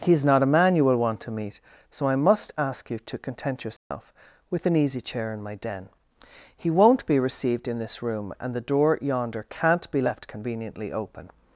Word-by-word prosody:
He's 170 Hz, -5 st, +4 dB
not 135 Hz, -1 st, +6 dB
a 135 Hz, -, +4 dB
man 175 Hz, +6 st, +6 dB
you 155 Hz, -, +5 dB
will 130 Hz, -2 st, +4 dB
want 115 Hz, -2 st, 0 dB
to 120 Hz, -, -9 dB
meet, 105 Hz, -2 st, -8 dB, 0.3 s
so 140 Hz, -, -2 dB
I 135 Hz, -, +2 dB
must 200 Hz, +10 st, +3 dB
ask 135 Hz, -4 st, -3 dB
you 115 Hz, -, -4 dB
to 110 Hz, -, -7 dB
content 135 Hz, 0 st, -5 dB
yourself 110 Hz, -, -8 dB, 0.4 s
with 175 Hz, -1 st, -4 dB
an 175 Hz, -2 st, +3 dB
easy 140 Hz, -4 st, +2 dB
chair 115 Hz, -2 st, -4 dB
in 105 Hz, -1 st, -9 dB
my 105 Hz, 0 st, -9 dB
den. 100 Hz, -3 st, -8 dB, 0.7 s
He 170 Hz, -, -1 dB
won't 220 Hz, +9 st, +6 dB
be 145 Hz, -3 st, +3 dB
received 125 Hz, -1 st, 0 dB
in 120 Hz, -1 st, -3 dB
this 115 Hz, -1 st, -3 dB
room, 110 Hz, -5 st, -5 dB
and 125 Hz, 0 st, -6 dB
the 120 Hz, -, -3 dB
door 145 Hz, +5 st, +3 dB
yonder 120 Hz, -5 st, -3 dB
can't 165 Hz, +1 st, +1 dB
be 140 Hz, -, +1 dB
left 125 Hz, -, -2 dB
conveniently 110 Hz, -1 st, -8 dB
open. 110 Hz, -4 st, -8 dB
125 Hz, 210 wpm, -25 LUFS, 115-145 Hz, 0.7 s, not